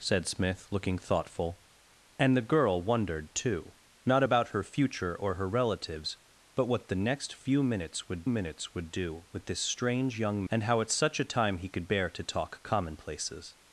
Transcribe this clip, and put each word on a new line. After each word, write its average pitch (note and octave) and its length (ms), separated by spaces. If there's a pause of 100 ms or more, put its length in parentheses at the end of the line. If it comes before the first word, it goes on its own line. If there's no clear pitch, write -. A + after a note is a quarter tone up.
said F#2 260
Smith, F#2 440
looking F#2+ 260
thoughtful; F2 640 (560)
and C3 180
the B2+ 60
girl A2 400
wondered, F2 540
too: F#2+ 360 (340)
not C3 180
about A#2+ 260
her G2 160
future B2 500
or G2 200
her F#2+ 140
relatives, F#2 680 (400)
but C3 100
what A#2 220
the G2 80
next A2+ 380
few C#3 280
minutes A2 460
would F2 180
minutes G#2 480
would E2+ 160
do E2+ 420
with G2 140
this F2+ 140
strange B2 600
young G#2 300
and A2+ 140
how A#2 160
at A2 100
such - 300
a C#3 40
time G#2 340
he F#2 100
could F2 180
bear F#2+ 220
to - 160
talk - 380
commonplaces. D#2+ 920 (160)